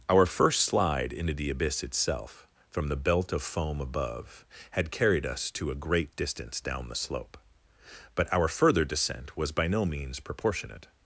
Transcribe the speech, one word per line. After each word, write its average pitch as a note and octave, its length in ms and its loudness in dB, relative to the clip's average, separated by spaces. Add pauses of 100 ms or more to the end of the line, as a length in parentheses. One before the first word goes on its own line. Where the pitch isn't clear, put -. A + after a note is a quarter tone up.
"Our F#2+ 160 10
first - 360 4
slide D2 520 2
into E2 200 -2
the C#2+ 160 -2
abyss C#2+ 340 -2
itself, - 640 -4 (220)
from D#2 180 -2
the D2 80 0
belt F2 360 2
of D#2 100 -2
foam D#2 380 -4
above, B1+ 680 -6 (260)
had E2+ 200 -2
carried F#2 340 2
us B1 260 -4
to D2+ 200 -4
a C2+ 40 -4
great D#2+ 400 -2
distance - 460 -6
down C2 280 -6
the A1+ 60 -10
slope; - 420 -6 (800)
but E2 180 0
our E2+ 140 4
further G2 380 4
descent C#2+ 520 -4
was D#2 140 -2
by E2 160 0
no G2+ 180 0
means C#2+ 340 -4
proportionate. - 680 -6 (180)